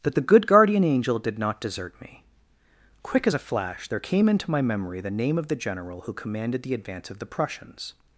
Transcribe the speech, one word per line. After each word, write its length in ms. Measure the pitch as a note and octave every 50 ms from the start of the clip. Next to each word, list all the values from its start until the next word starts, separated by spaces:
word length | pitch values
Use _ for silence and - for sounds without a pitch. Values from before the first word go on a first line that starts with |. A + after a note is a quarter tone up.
| -
That 120 | - -
the 60 | D#3+
good 260 | C3 - G3+ A3+ G3+
guardian 360 | - G3 G#3+ A3 G3+ G#3 G3+ F#3
angel 360 | D#3+ C#3 B2+ A#2 B2+ A#2 A2+
did 180 | - A#2 G#2
not 240 | A2 A2 G#2+ G#2+ -
desert 380 | - G#2+ - - F2+ F2 _ -
me. 220 | - - - - _ _ _ _ _ _ _ _ _ _ _ _ _ _ _ _ -
Quick 240 | - - C4 -
as 80 | A3+ D#3
a 60 | C3+
flash 500 | - - - G#2 F#2+ F2+ F2+ - - -
there 100 | A2+ G#2
came 300 | - - F3+ F#3+ G#3+ G#3+
into 220 | G#3 G3 - -
my 100 | D#3+ C#3+
memory 400 | C3+ A#2+ A2 G2+ F#2+ F2+ F2+ F#2
the 100 | F#2 G2
name 280 | G2+ G#2+ A#2 C#3 D#3 E3+
of 80 | D3+
the 80 | D3+ D#3
general 460 | B2 - A2 F#2+ F2+ F2 F2+ F2 F2+
who 120 | - - G2+
commanded 500 | - - A2 G#2+ A2 A2 A#2+ B2 B2+ B2
the 100 | B2+ B2+
advance 380 | A2 - - F#2+ F2+ - -
of 80 | G2 G2+
the 60 | A2
Prussians. 680 | - - - D#3 - - - B2+ A#2 G#2+ - - - - _ _ _ _